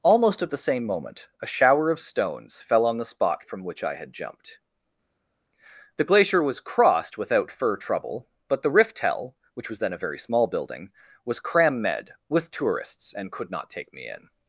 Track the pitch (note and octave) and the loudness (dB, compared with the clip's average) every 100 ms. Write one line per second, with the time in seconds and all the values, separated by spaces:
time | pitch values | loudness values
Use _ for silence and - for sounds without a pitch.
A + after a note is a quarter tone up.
0 | E3+ A3+ A3+ - F3 C#3 - B2+ A#2 F2+ | 6 6 4 2 -6 -4 -2 -2 -2 -4
1 | B1 - - _ - - C3 C#3+ D#3 D#3+ | -6 -16 -20 _ -10 4 6 6 4 -2
2 | - - F#2 C2 A1 - - A2+ A#2 A#2 | -4 -2 -2 -4 -12 -18 2 4 4 0
3 | A2+ - F#2 D#2 - G2 F2+ E2 D#2+ D2 | -6 0 0 0 -6 -10 -10 -6 -6 -6
4 | D2 - C#2 - - - _ _ _ _ | -12 -10 -12 -12 -20 -20 _ _ _ _
5 | _ _ _ _ _ _ - - - - | _ _ _ _ _ _ -20 -20 -18 -4
6 | D#3 G3+ G3+ F#3 D3 A#2+ - - G#3+ E2 | 4 4 6 2 2 -2 -4 4 4 4
7 | - - G2+ A2+ F2 - A#2+ G2 - F2 | -2 -8 0 0 0 -4 -4 -2 -4 -4
8 | - A#2+ _ _ _ C3+ D3 E3 A3 - | -4 -10 _ _ _ -2 2 2 2 0
9 | F#2 - B2 _ _ - - G#2+ G2+ F2+ | -2 -2 -8 _ _ -14 -12 -6 -4 -4
10 | F2 C#2+ - A#2 A2 E2+ C2+ B1+ F#2+ _ | -8 -8 -2 2 2 0 -6 -12 -16 _
11 | _ _ - - - E3+ D#3+ B2+ G2+ B1+ | _ _ -6 -6 0 2 4 2 -2 -2
12 | - - _ D#3+ D#3+ - B2 D#2 - - | -8 -20 _ -2 -2 -4 -2 -2 -6 -14
13 | - G2+ F#2+ - F2 F2 - - - C2+ | -12 -10 -10 -10 -8 -8 -10 -14 -14 -14
14 | A#1 G1+ _ _ | -14 -14 _ _